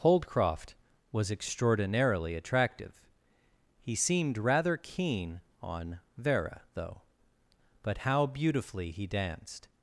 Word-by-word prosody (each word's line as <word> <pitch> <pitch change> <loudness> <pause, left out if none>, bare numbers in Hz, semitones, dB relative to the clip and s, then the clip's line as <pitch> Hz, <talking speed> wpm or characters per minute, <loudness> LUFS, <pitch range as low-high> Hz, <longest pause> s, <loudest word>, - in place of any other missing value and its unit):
Holdcroft 160 - +4 0.4
was 105 -3 0
extraordinarily 105 -1 +2
attractive. 120 +9 0 0.9
He 120 - -4
seemed 165 +1 +3
rather 145 +10 +3
keen 100 - -4 0.2
on 85 +1 -8 0.2
Vera, - - 0
though. - - -9 0.8
But - - -3
how 135 +2 +3
beautifully 135 - -2
he 100 +4 -7
danced. 95 -4 -5
110 Hz, 100 wpm, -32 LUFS, 90-140 Hz, 0.9 s, Holdcroft